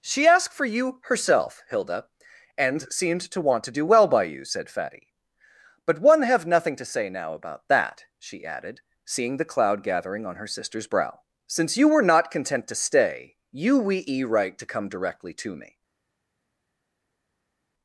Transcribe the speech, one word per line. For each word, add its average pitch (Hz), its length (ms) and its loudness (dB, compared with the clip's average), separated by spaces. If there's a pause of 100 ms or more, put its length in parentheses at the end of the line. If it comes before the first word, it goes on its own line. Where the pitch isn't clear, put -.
She 294 260 0
asked 359 260 4
for 285 120 -2
you 254 380 -4
herself, 139 640 0
Hilda, 92 360 -4 (520)
and 131 340 -2
seemed 175 300 -2
to 180 200 -8
want 127 240 2
to 131 60 -10
do 143 140 -2
well 208 240 6
by 120 160 4
you," 69 220 -10
said - 240 -8
Fatty." - 440 -12 (720)
But 160 140 -2
one 294 220 6
have 233 240 2
nothing 170 300 2
to 123 100 -12
say 104 240 -4
now 85 240 -8
about 80 340 -14
that," - 380 0 (120)
she - 280 -18
added, 82 340 -12 (240)
seeing 127 320 -6
the 135 80 -2
cloud 104 400 0
gathering 95 420 -4
on 90 100 -10
her 104 120 -14
sister's 110 380 -10
brow. - 380 -2 (260)
Since - 300 -2
you 277 100 6
were 302 140 6
not 170 280 4
content 139 380 -4
to 117 80 -10
stay, 82 600 0 (160)
you 220 260 2
we 196 260 -2
e 131 200 -2
right 104 320 0
to - 80 -14
come 101 240 -6
directly 90 460 -8
to 101 200 -10
me." 62 220 -20 (2000)